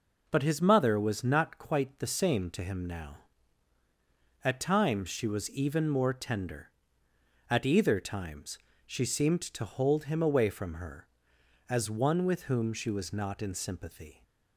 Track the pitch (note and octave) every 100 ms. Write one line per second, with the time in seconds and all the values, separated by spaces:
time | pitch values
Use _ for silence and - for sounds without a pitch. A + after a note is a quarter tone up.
0 | _ _ _ D3+ C#3+ D3 F3+ A3 B2+ G#2
1 | G#2+ G#2 A#2+ D3 D#3+ - - D3+ C3 _
2 | B2+ - F#3 A#2 F2+ - F2+ F#2 F2+ E2+
3 | D2+ C#2+ _ _ _ _ _ _ _ _
4 | _ _ _ _ C3 C3 - G3 G3 G2+
5 | F#2 - A2+ G#2 - - C#3 D#3 D#3 C3+
6 | B2+ B2+ - G#2+ F2 D2 - _ _ _
7 | _ _ _ _ _ A#2+ C3+ F#3 F3+ G2+
8 | - G2+ F2 D2 - - _ _ _ -
9 | B2 - D3 E3+ - - G#2+ - C3 D3+
10 | C#3+ D#3+ D#3+ C#3 G#2+ - F2+ E2 F2 C#2+
11 | _ _ _ _ _ _ - B2 G#2 A2
12 | C3+ F3 F#3 F3 - B2 A2+ A2 A#2 G2+
13 | F2+ G#2 G2 G2+ G#2 F#2 - F2+ E2 -
14 | D#2 - _ _ _